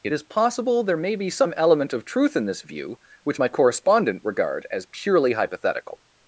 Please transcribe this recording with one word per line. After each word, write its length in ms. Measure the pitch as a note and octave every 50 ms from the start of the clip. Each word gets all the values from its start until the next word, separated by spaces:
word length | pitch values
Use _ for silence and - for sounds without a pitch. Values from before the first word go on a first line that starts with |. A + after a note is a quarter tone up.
| -
It 80 | -
is 120 | D3+ D3 -
possible 600 | _ - G#3+ A3+ A#3+ A#3+ - A#3 B3+ A#3+ A#3+ A3+
there 140 | G3 F3
may 180 | D#3 E3 G3 A3
be 140 | G3 G3+ F3+
some 240 | - - F3+ F3 D#3+
element 380 | - D#3+ E3+ D#3+ D3 C#3 C#3+ -
of 120 | A#2 -
truth 300 | - - B3+ C#4+ C#4+ -
in 100 | D3 A2
this 180 | G2+ F#2 - -
view, 340 | - D2+ D2 C#2 D#2 A#2 _ _ _ - _ _
which 180 | D3 C#3+ -
my 100 | B2+ B2
correspondent 720 | - - B2 B2 A#2 - _ F#3 G#3 A#3 G3 A#2 F#2 F2+
regard 440 | - G#2+ F#2+ G2+ F2+ D2 C2+ F2 - -
as 160 | - F#2+ F#2 _
purely 420 | - - - G3+ F#3+ E3+ C3+ B2
hypothetical. 680 | A#2 A2 G2 - F#2 - - F#2+ - - _ - - _ _ _ _ _ _